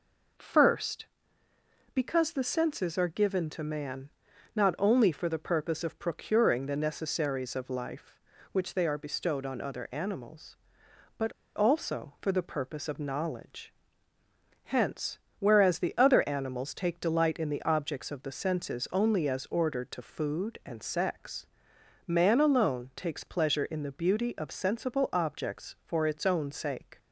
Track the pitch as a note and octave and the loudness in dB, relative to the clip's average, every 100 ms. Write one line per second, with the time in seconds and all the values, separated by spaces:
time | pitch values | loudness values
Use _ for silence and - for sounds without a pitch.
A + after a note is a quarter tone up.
0 | _ _ _ _ - D#4 A3+ B2+ - - | _ _ _ _ 2 6 6 4 -6 -10
1 | - _ _ _ _ _ _ _ _ - | -14 _ _ _ _ _ _ _ _ -4
2 | B3+ E4+ E4 C#4 B3 - D#4+ - F3 F3 | 2 2 2 0 -2 0 0 0 -2 0
3 | F3+ F#3 G3+ F#3 D#3 - D3+ D3+ C#3+ C3+ | -2 2 2 2 -2 -4 -4 -4 -4 -6
4 | C#3 _ _ - - G#3+ G3 - G3+ B3+ | -12 _ _ -20 -8 2 2 4 4 6
5 | G#3+ - E3+ D#3 - D#3+ D#3+ D#3+ E3 - | 4 4 -2 -2 0 0 0 -2 -4 -4
6 | F3 - - G#3+ G#3+ B2 C3+ C#3+ D3+ - | -6 -6 0 2 4 2 0 0 -2 -2
7 | D#3+ - D3 C3 B2+ C3 B2+ B2+ B2 C3+ | -6 -2 -2 -2 -4 -6 -4 -4 -4 -10
8 | - _ _ - - F#3+ F3+ - E3 D3 | -16 _ _ -20 -4 -4 -2 -2 0 -2
9 | D3 - E3+ C#3+ C3+ B2+ C3+ B2+ - C#3 | -6 -4 -2 -2 -4 -6 -6 -6 -8 -6
10 | F#3+ D#3+ A#2+ - - _ _ _ - - | -4 -6 -10 -16 -20 _ _ _ -20 -20
11 | - _ A3 - _ - G#3+ D#4 - B2 | -20 _ -6 -6 _ 0 2 2 -2 -6
12 | C#3 _ G3+ F#3 E3+ - C3 D3+ - C#3+ | -6 _ -2 -2 -2 -4 -4 -6 -6 -4
13 | C#3+ C#3 E3 A#2+ - - - _ _ _ | -4 -2 -2 -6 -12 -18 -18 _ _ _
14 | _ _ _ _ _ _ - C4 E3 - | _ _ _ _ _ _ -2 0 0 -2
15 | - - _ _ G3+ G#3+ F#3+ E3+ E3+ - | -10 -12 _ _ 4 6 6 4 -2 4
16 | C4 A#3+ - C#3+ C3+ B2+ C3 - F3+ - | 6 6 4 -2 -2 -4 -6 -4 -4 -2
17 | E3 E3 E3 - D3+ D3 - D#3 D3 C#3 | -2 2 2 0 -2 -2 0 0 -2 -8
18 | - C3+ C3+ - F#3+ F#3 - B2 - F#3 | -8 -8 -8 -4 -2 -2 -2 -6 -2 0
19 | A3 G#3 D3 C3 - F3 D#3+ B2+ B2+ - | 2 2 2 -2 -2 0 0 -2 -6 -10
20 | - - D3+ D3+ G#3+ - - A2+ - E3+ | -12 -4 -2 -2 -4 -8 -12 -10 -6 -2
21 | F#3 - - - - _ _ _ _ _ | -2 -4 -14 -14 -14 _ _ _ _ _
22 | - E3+ F3+ B3 D4+ C4 F3+ B2 B2 - | -2 4 4 6 4 4 2 0 -6 -6
23 | F3+ - - - D#3 D3+ C#3 D#3 C#3+ - | -6 -6 -6 0 0 0 -2 -4 -6 -2
24 | E3+ G#3 A#3+ - D3+ - F#3 A3+ B3+ C4+ | 0 0 -2 -4 -8 -2 -2 -2 -2 0
25 | C#4 F3 D#3+ - A#2+ G2 - - _ E3 | 0 0 -2 -2 -6 -6 -14 -20 _ 0
26 | D#3 D3+ F#3+ F3+ C#3+ - D3 C3 - - | 0 0 0 0 -2 -4 -6 -6 -10 -20
27 | _ | _